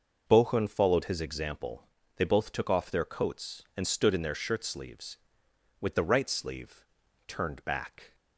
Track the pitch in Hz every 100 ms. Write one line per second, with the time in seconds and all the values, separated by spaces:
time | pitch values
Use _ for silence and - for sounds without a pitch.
0 | _ _ _ 113 120 120 107 - 98 87
1 | - 87 78 76 76 76 62 58 _ _
2 | _ _ 92 104 - - - 90 - 90
3 | 76 - 87 - - - _ - 92 -
4 | 110 92 80 76 - 113 - 71 65 58
5 | - - _ _ _ _ _ _ 98 -
6 | 85 127 131 - 67 65 - - _ _
7 | _ _ - - 85 69 - 69 - -
8 | - _ _